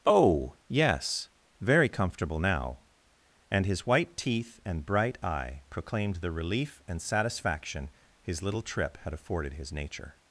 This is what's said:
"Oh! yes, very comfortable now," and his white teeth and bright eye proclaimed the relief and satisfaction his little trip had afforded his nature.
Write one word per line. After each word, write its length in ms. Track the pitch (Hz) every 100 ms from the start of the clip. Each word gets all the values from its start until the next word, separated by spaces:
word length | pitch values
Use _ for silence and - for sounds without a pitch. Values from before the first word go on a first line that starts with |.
"Oh! 500 | - 208 120 78 65 - _
yes, 600 | 131 151 73 - - - _ _ _
very 300 | 98 156 135
comfortable 500 | - 92 - 80 80
now," 400 | 92 80 62 64 _ _ _ _ _ _ _
and 160 | 98
his 200 | 98 92
white 320 | - 131 170 -
teeth 420 | 135 117 117 -
and 200 | 101 82
bright 320 | 76 101 117 -
eye 380 | 92 76 64 69 -
proclaimed 480 | - - 110 104 90
the 140 | 87
relief 500 | 82 85 113 147 - -
and 140 | 82
satisfaction 880 | - 107 113 - 101 76 - 76 69 - _ _
his 200 | - 85
little 200 | 98 107
trip 360 | - - 76 -
had 100 | -
afforded 400 | 76 - 90 71
his 180 | 71 69
nature. 440 | 76 73 - - - _